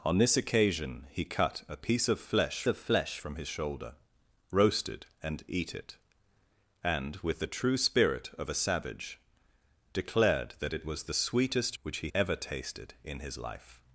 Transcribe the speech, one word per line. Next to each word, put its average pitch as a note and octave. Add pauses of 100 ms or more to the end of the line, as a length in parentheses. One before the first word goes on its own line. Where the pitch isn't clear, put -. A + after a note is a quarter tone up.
On E2+
this A#2+
occasion D#2+
he E2+
cut -
a D2+
piece -
of A2
flesh -
of A#2
flesh -
from D2+
his D2
shoulder, C2+ (580)
roasted G2 (160)
and D#2
eat -
it, - (840)
and, D2+
with E2
the D#2
true B2+
spirit F2
of D2+
a D2+
savage, - (760)
declared F2
that D2+
it D#2
was D#2
the D#2
sweetest -
which -
he D#2
ever F#2
tasted - (100)
in C#2+
his C#2
life. - (140)